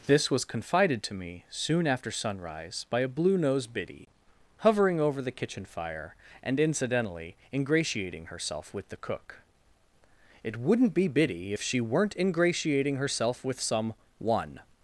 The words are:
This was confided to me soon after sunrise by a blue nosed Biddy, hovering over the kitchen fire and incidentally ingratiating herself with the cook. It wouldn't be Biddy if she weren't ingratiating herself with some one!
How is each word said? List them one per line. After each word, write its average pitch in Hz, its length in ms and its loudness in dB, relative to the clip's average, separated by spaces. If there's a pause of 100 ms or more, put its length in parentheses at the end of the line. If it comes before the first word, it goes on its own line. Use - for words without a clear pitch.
This 147 240 6
was 131 140 2
confided 147 580 0
to - 100 -8
me 87 360 -10
soon 170 360 0
after 127 240 0
sunrise 87 800 -6
by 120 120 2
a 131 60 0
blue 165 300 2
nosed 135 340 0
Biddy, 85 380 -8 (500)
hovering 196 400 6
over 143 220 2
the 127 100 -4
kitchen - 320 -8
fire 80 520 -8 (260)
and 135 180 0
incidentally 117 760 0 (180)
ingratiating 120 720 0
herself - 460 -8
with 98 160 -8
the - 80 -12
cook. - 460 -8 (1000)
It 110 140 -6
wouldn't 196 380 4
be 190 120 4
Biddy 117 460 0
if 104 100 -4
she 127 200 0
weren't 151 360 0
ingratiating 160 760 2
herself 127 480 -2
with 131 160 -4
some 110 340 0 (240)
one! 92 440 0 (220)